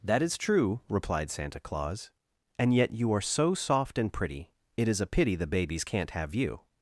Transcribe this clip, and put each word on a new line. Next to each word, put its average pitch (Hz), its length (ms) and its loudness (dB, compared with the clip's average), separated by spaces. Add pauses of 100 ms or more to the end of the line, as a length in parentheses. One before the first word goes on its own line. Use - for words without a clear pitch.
"'That 107 180 2
is 170 160 -2
true,' 123 520 2
replied 85 400 0
Santa 73 300 -6
Claus; 76 500 -6 (480)
'and 123 160 4
yet 123 180 4
you 113 200 0
are 104 100 2
so 160 320 2
soft 135 440 0
and 113 160 0
pretty 71 380 -6 (260)
it 117 100 2
is 104 140 2
a 101 40 2
pity 117 300 2
the 85 100 -2
babies 82 380 -2
can't 95 300 -2
have 80 260 -4
you. 104 240 -2 (220)